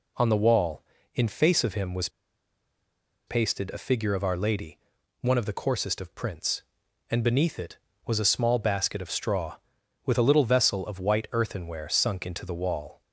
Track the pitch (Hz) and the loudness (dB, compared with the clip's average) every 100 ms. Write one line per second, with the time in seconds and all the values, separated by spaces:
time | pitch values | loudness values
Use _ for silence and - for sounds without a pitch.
0 | _ - 117 107 110 113 87 76 _ _ | _ 0 2 6 6 6 2 -4 _ _
1 | _ - 113 - 165 180 107 104 92 92 | _ -2 -2 4 4 4 0 -2 -2 -2
2 | - _ _ _ _ _ _ _ _ _ | -4 _ _ _ _ _ _ _ _ _
3 | _ _ _ 120 113 - 95 - - 123 | _ _ _ 0 0 -2 -6 -8 -2 0
4 | 104 98 95 90 104 107 80 - _ _ | 2 0 0 0 0 -2 -6 -14 _ _
5 | _ _ 120 127 104 - - 127 95 - | _ _ 0 0 0 -2 -2 -2 -4 -6
6 | 87 - 110 82 - - _ _ _ _ | -8 -6 -6 -4 -6 -8 _ _ _ _
7 | _ 120 117 120 160 - 87 - _ _ | _ 0 2 2 0 -2 -10 -12 _ _
8 | - 110 104 - 120 120 107 98 - 98 | -4 0 0 0 0 2 0 0 -2 -4
9 | 90 - - 98 80 - _ _ _ _ | -6 -4 -2 -2 -2 -10 _ _ _ _
10 | - 123 120 147 117 127 - 98 95 92 | -2 2 4 4 4 2 2 -2 -6 -2
11 | 92 110 - 117 110 95 85 80 76 - | 0 0 0 -2 -2 -4 -6 -8 -2 0
12 | 117 92 95 87 87 85 90 80 76 - | 0 -2 -4 -6 -6 -2 -2 -2 -6 -18
13 | _ | _